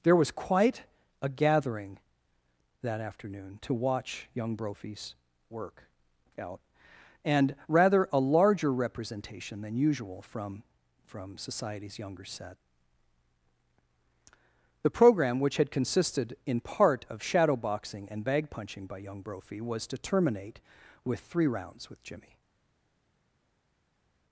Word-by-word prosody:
There 170 +1 +8
was 155 -6 +4
quite 200 +7 +2 0.4
a 135 - -2
gathering 130 -9 +1 0.8
that 110 -2 -4
afternoon 100 -1 -12
to 140 - -3
watch 130 +1 -3
Young 115 -2 -4
Brophy's 105 - -9 0.3
work - - -12 0.6
out, - - -10 0.6
and 140 -2 +3
rather 190 +4 +6
a 135 - +5
larger 160 +2 +4
representation 115 -3 -6
than 110 +1 -9
usual 120 -9 -1
from 100 -1 -10 0.4
from 95 0 -14
society's 105 -1 -8
younger 95 -4 -12
set. - - -12 2.3
The - - +3
program, 210 - +7
which 140 -1 0
had 150 -2 +2
consisted 135 -2 0
in 120 -4 -2
part 150 - +3
of 110 -2 -12
shadow 160 -6 +3
boxing 105 -2 -6
and 105 0 -8
bag 145 +4 -1
punching 100 -2 -11
by 95 0 -12
Young 100 0 -13
Brophy, 100 +3 -12
was 115 -1 -5
to 130 - -7
terminate 120 - -1 0.4
with 125 -1 -3
three 170 -3 0
rounds 110 -9 -6
with - - -20
Jimmy. - - -16
120 Hz, 120 wpm, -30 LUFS, 105-145 Hz, 2.3 s, There